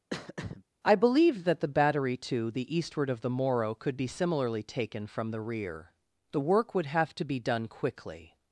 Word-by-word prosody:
I 210 - +8
believed 245 - +5
that 170 -3 +2
the 165 - 0
battery 145 -3 +3
to 115 -4 -1
the 130 +6 -5
eastward 155 -4 -1
of 125 -3 -3
the 125 - -2
Morro 125 -3 0
could 140 +4 -4
be 130 -1 -3
similarly 130 -9 -1
taken 110 -1 -6
from 110 0 -5
the 115 - -5
rear. 105 -8 -7 0.4
The 150 - +1
work 200 +9 +3
would 180 -5 +1
have 160 0 +1
to 175 - -4
be 140 -2 -3
done 115 -1 -2
quickly 80 -4 -7
130 Hz, 185 wpm, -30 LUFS, 115-160 Hz, 0.4 s, I